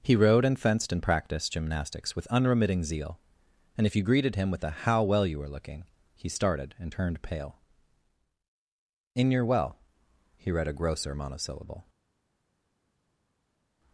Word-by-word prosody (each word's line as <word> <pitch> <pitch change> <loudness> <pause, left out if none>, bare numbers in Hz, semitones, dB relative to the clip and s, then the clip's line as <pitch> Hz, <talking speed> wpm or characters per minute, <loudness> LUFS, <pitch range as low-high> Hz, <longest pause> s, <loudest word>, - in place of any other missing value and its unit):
He 130 - +5
rode 110 +3 +7
and 135 -1 +2
fenced 110 0 +1
and 90 0 -1
practiced - - -1
gymnastics 80 -3 -4
with - - -7
unremitting 115 -7 +3
zeal, 80 +1 -6 0.6
and 110 - +3
if 105 - 0
you 105 - +3
greeted 130 +2 +3
him 95 -1 0
with 85 - -5
a 75 - -3
"How 115 +7 +2
well 100 0 +3
you 80 -5 -3
were 70 0 -8
looking" 75 +3 -13 0.3
he - - -9
started - - -1
and 80 -3 -9
turned 90 -2 -4
pale. - - -9 1.6
In 130 +1 +4
your 125 -1 +3
well 115 - +1 0.6
he 95 - -4
read 80 -2 -1
a 75 - -3
grosser 80 -2 -3
monosyllable. 70 -2 -8
95 Hz, 150 wpm, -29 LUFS, 80-115 Hz, 1.6 s, rode